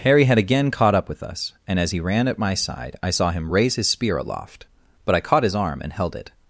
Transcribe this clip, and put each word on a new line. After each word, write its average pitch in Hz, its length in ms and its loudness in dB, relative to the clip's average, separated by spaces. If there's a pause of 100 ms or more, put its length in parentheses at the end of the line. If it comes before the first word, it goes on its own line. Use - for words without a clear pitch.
Harry 143 220 6
had 127 160 6
again 131 320 2
caught 107 240 4
up 92 120 0
with - 140 -10
us, - 320 -10 (140)
and 92 120 0
as 87 120 0
he 92 80 -4
ran 101 280 0
at - 120 -4
my 98 160 -2
side - 480 -6
I 90 80 0
saw 87 180 0
him 82 220 -4
raise 113 240 2
his 110 120 -4
spear 101 300 -2
aloft; 50 480 -8 (400)
but 95 100 2
I 85 60 2
caught 151 220 2
his 101 120 0
arm 82 280 -4
and - 100 -8
held 87 240 -4
it. - 140 -14 (180)